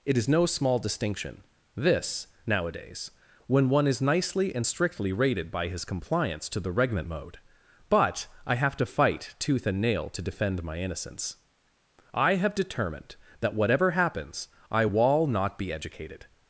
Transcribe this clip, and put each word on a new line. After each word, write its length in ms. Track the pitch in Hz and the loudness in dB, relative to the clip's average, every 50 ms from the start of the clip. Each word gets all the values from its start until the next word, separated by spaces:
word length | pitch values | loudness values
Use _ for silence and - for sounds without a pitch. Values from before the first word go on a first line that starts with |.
| _ | _
It 140 | 143 135 | 2 0
is 100 | 123 107 | 2 4
no 180 | 131 151 165 175 | 4 4 4 4
small 340 | 165 - - 143 131 127 120 | 2 0 0 0 2 2 2
distinction 640 | 95 104 - - 117 104 101 - - 71 57 - - _ _ _ _ _ _ | 0 -2 -4 -2 -4 -4 -4 -4 -8 -10 -12 -14 -20 _ _ _ _ _ _
this, 540 | 110 127 180 147 87 - - - - - - _ _ _ | -2 2 2 2 2 0 -6 -8 -10 -10 -14 _ _ _
nowadays, 640 | - 107 95 85 85 82 - - - - - - - _ _ _ _ - _ _ | -2 0 0 0 -4 -6 -8 -14 -14 -14 -14 -14 -14 _ _ _ _ -20 _ _
when 220 | - 127 139 135 127 | 2 4 4 6 6
one 180 | 135 147 147 | 4 4 4
is 140 | 143 127 - | 4 2 2
nicely 520 | 135 139 151 180 180 - - 190 196 190 - | 2 2 2 0 -2 -2 -2 -2 -2 0 -2
and 140 | 123 117 | -2 -2
strictly 460 | - - - 175 170 - - 101 95 | -2 0 0 0 -2 0 -2 -2 -2
rated 400 | 95 101 131 135 120 95 80 85 | 0 2 2 2 2 0 -4 -4
by 160 | - 87 87 87 | -4 -4 -4 -4
his 160 | 90 85 - | -4 -6 -6
compliance 640 | - 101 87 - - 165 175 160 101 76 - - - | -6 -6 -6 -4 -2 -2 0 0 -2 -4 -6 -10 -6
to 120 | - 104 | -6 -4
the 120 | 87 92 | -4 -2
regnant 360 | 87 110 127 123 110 90 82 | 0 0 0 2 0 -4 -4
mode, 340 | 82 82 76 62 73 - - _ - _ _ _ _ _ _ - _ | -4 -8 -8 -10 -12 -16 -20 _ -20 _ _ _ _ _ _ 0 _
but 360 | 202 214 147 92 85 - - - - - - | 4 4 4 4 0 -6 -12 -12 -16 -12 -4
I 100 | - 120 | -2 0
have 220 | 120 147 139 - | 2 0 0 2
to 80 | - 127 | 0 -2
fight 500 | - - - 143 113 80 - - - - | 0 4 4 4 4 4 0 -8 -14 -10
tooth 280 | _ - - 139 120 - | _ 0 0 0 2 2
and 160 | 107 95 95 | 0 0 2
nail 260 | 107 120 110 85 76 76 | 2 2 2 0 -2 -6
to 100 | - - | -8 -6
defend 420 | 87 92 - - 107 98 95 90 82 | -6 -6 -2 -2 -2 0 0 -2 -4
my 140 | 80 78 | -4 -4
innocence. 580 | 85 92 92 85 - - 62 67 - - - - _ _ _ _ _ _ _ _ _ _ _ _ - _ _ - | -4 -4 -4 -6 -6 -8 -10 -10 -10 -10 -10 -10 _ _ _ _ _ _ _ _ _ _ _ _ -20 _ _ -2
I 220 | 117 131 160 196 | 0 2 2 2
have 180 | 185 190 208 202 | 2 0 0 0
determined 640 | 202 185 - - - 107 85 78 - - - - - - - - - | 0 -4 -2 -2 -2 -2 -2 -4 -8 -14 -18 -20 -20 -20 -20 -8 -4
that 120 | - 107 - | -4 -2 2
whatever 380 | 107 104 101 123 139 185 185 | 2 4 4 4 4 4 2
happens, 560 | 160 185 180 170 - 82 73 69 - - - _ _ - - _ | 2 2 0 0 0 -6 -10 -8 -12 -14 -14 _ _ -20 -10 _
I 140 | 107 110 113 | 0 2 2
wall 420 | 104 98 110 117 131 143 156 165 | 4 4 4 4 4 4 4 2
not 320 | 147 117 95 95 101 - | 2 2 0 0 -2 -2
be 160 | - 98 90 78 | -4 -4 -4 -4
educated. 540 | 78 82 85 - - 80 78 76 - - - _ _ _ | -6 -8 -10 -10 -10 -12 -12 -12 -16 -20 -20 _ _ _